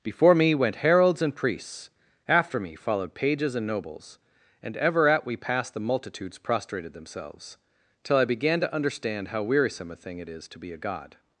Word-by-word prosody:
Before 160 - +6
me 160 -2 +4
went 135 - 0
heralds 175 +2 +5
and 150 -4 -1
priests, - - -5 0.4
after 170 +1 +3
me 85 -5 -10
followed 95 0 -4
pages 145 -1 -1
and 115 -3 -4
nobles, 105 -2 -8 0.5
and 110 - -9
ever 165 0 +3
at 155 -1 +4
we 120 -1 -5
passed 125 0 -3
the - - -7
multitudes 110 -5 -5
prostrated 100 -7 -5
themselves 80 -3 -14 0.5
till 140 - +2
I 130 - +5
began 145 +8 0
to - - -2
understand 115 -9 -4
how 110 +1 -5
wearisome 105 -8 0
a - - -12
thing 90 +1 -13
it 85 -1 -12
is 80 -1 -13
to - - -18
be 90 - -12
a 85 - -12
god. - - -9
120 Hz, 190 wpm, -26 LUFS, 95-150 Hz, 0.5 s, Before